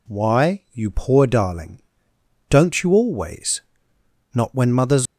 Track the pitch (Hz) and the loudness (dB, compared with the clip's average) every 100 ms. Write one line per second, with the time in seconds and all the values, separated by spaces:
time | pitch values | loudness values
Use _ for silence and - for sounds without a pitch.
0 | - 101 110 120 156 202 _ - 107 - | -12 -4 0 2 0 -4 _ -8 -6 -6
1 | - 135 131 120 95 85 80 92 _ _ | 0 2 4 0 -2 -6 -14 -20 _ _
2 | _ _ _ _ _ 143 170 - 175 196 | _ _ _ _ _ 4 4 0 2 2
3 | 240 127 80 - - - _ _ _ _ | 2 -4 -8 -10 -8 -8 _ _ _ _
4 | _ _ _ 123 113 131 123 123 127 139 | _ _ _ -4 -2 0 0 2 2 0
5 | 127 | 0